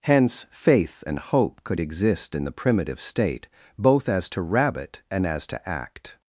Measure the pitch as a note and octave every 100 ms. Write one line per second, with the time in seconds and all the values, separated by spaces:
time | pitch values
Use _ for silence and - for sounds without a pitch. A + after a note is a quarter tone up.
0 | - C#3 B2 - - - - B2+ D#2+ -
1 | - C#2+ - C#3+ G2+ - - - D#2 D#2+
2 | G#2+ G2+ - D2 C#2+ - C3 A2 D2 B1+
3 | - - G2 B1 - _ _ - A#2 C#3
4 | C3+ F#2+ - - E2 A2 C#3+ C#2 C#2 -
5 | _ F#2+ F#2 D#2 - - - D#2 A#1+ -
6 | - - _